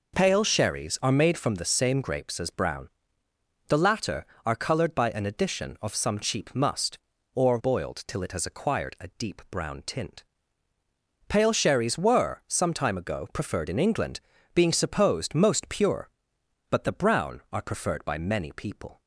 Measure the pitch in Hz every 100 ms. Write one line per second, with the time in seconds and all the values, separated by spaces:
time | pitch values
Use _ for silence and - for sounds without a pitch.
0 | _ - 190 196 214 - 113 69 76 -
1 | 131 139 165 170 127 95 85 - 127 135
2 | 131 73 - - 85 - 90 73 65 _
3 | _ _ _ _ _ _ _ 151 185 214
4 | - 73 - - 113 113 - 160 165 -
5 | 117 107 101 104 190 - 67 - 110 -
6 | 123 104 - 113 - 123 135 - - -
7 | _ _ _ - 127 120 131 117 67 -
8 | - 104 90 92 - - - 127 67 -
9 | 87 _ 104 - - 95 78 69 - -
10 | - - _ _ _ _ _ _ _ _
11 | _ _ _ 202 220 220 170 131 117 -
12 | 202 240 80 64 _ - 175 160 131 95
13 | 85 71 - - 151 90 78 95 202 208
14 | 71 65 _ _ _ - 170 - 160 -
15 | 202 87 - 147 208 - - - 202 -
16 | - _ _ _ _ _ _ 120 - 95
17 | 190 180 71 62 _ 104 - 107 - 78
18 | - 76 87 110 76 - 107 - - -